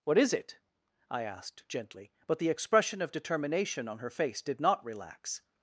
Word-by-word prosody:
"What 150 - +3
is 265 0 +8
it?" 455 -1 -3 0.5
I 120 -2 -2
asked 100 -4 -10
gently; 95 +1 -8
but 160 - +1
the 165 - +2
expression 210 +4 +4
of 175 - -1
determination 160 - -1
on 105 +1 -8
her 120 0 -6
face 120 - -1
did 140 -2 -4
not - - +4
relax. 110 -4 -7
150 Hz, 180 wpm, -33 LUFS, 115-185 Hz, 0.5 s, is